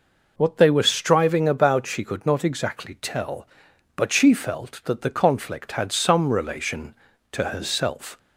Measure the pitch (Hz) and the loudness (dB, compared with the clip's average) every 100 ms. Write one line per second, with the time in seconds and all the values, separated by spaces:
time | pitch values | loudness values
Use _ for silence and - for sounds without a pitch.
0 | _ _ _ - 160 - 160 147 - - | _ _ _ -2 -2 6 6 6 2 0
1 | - 160 165 165 156 139 143 131 127 - | 2 4 4 2 0 4 4 2 -2 -8
2 | - 95 151 143 170 135 113 - - - | -6 -4 -2 0 -2 -4 -6 -8 -16 -12
3 | - 127 85 - - _ _ _ _ - | -8 -8 -8 -12 -16 _ _ _ _ -6
4 | 110 - 277 247 - 78 120 - - 117 | -2 4 6 4 -2 -8 -10 -10 -6 -4
5 | 131 - 170 131 - 76 - - 101 - | -4 2 2 2 -6 -12 -8 -6 -4 -2
6 | - 170 156 104 76 76 - 80 76 _ | 2 2 2 0 -2 -8 -8 -8 -12 _
7 | _ _ _ - 87 98 - - 107 - | _ _ _ -6 -4 -6 -6 -4 -4 -6
8 | - - _ | -16 -20 _